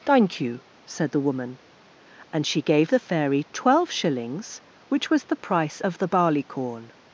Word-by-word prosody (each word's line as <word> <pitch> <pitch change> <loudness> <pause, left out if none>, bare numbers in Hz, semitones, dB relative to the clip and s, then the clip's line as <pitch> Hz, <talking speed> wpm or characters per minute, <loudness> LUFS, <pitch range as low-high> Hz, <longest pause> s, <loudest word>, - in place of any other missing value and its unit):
"Thank 250 - +4
you," 125 -1 -4 0.2
said 160 -4 -4
the 150 - +1
woman, 130 -3 -3 0.7
and 155 -2 -1
she 155 - +1
gave 160 - +3
the 255 - +5
fairy 150 - 0
twelve 315 +7 +3
shillings, 140 - -3 0.3
which 280 +1 0
was 310 -4 +2
the 320 - -2
price 165 - -2
of 190 -4 -3
the 190 - -1
barleycorn. 135 -9 0
155 Hz, 160 wpm, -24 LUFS, 140-200 Hz, 0.7 s, the